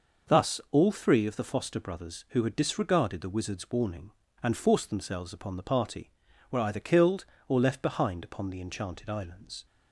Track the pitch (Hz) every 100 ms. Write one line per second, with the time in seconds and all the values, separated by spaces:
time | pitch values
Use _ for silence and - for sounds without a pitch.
0 | _ _ _ 156 - - - 143 202 -
1 | - 127 104 - 117 131 - 113 - 85
2 | 85 - - 127 113 - 147 - 214 180
3 | 110 87 95 107 107 95 - 120 110 87
4 | 95 _ _ _ 120 113 220 214 - 101
5 | - 92 90 - 104 92 - 131 107 -
6 | - _ _ _ _ 127 104 101 - 170
7 | 170 190 - _ _ 131 131 131 117 -
8 | 123 87 - - 98 92 90 - 101 85
9 | - 107 90 90 - - _ _ _